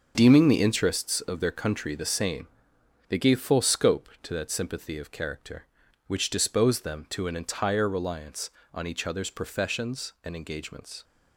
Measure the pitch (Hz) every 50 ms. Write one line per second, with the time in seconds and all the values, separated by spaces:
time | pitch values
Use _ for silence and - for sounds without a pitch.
0 | _ _ _ - 117 123 135 147 165 151 113 - 98 107 107 - - 90 - -
1 | - - - - - - 92 80 87 85 - - - 110 104 - - 73 73 76
2 | 78 - - - 107 95 78 64 - - _ _ _ _ _ _ _ _ _ _
3 | _ _ - 90 - 131 127 127 - - 143 127 - - - - - - 82 -
4 | _ - - _ - - 87 82 78 - - - 92 85 - 80 - - 78 76
5 | 71 - - - 85 73 71 - _ - - - - _ _ _ _ _ _ _
6 | _ - 101 98 - - - 98 - - - 104 113 127 120 - - 80 76 78
7 | 80 _ - - 95 90 85 85 85 - - - 107 101 101 104 107 101 95 92
8 | 90 90 85 78 76 76 - - - - _ _ _ _ - 87 85 85 85 -
9 | - 87 82 95 92 - _ - 92 - - - 98 92 - - 117 117 127 -
10 | - - _ _ _ 85 85 82 78 - 78 78 - - - - - - - -
11 | - _ _ _ _ _ _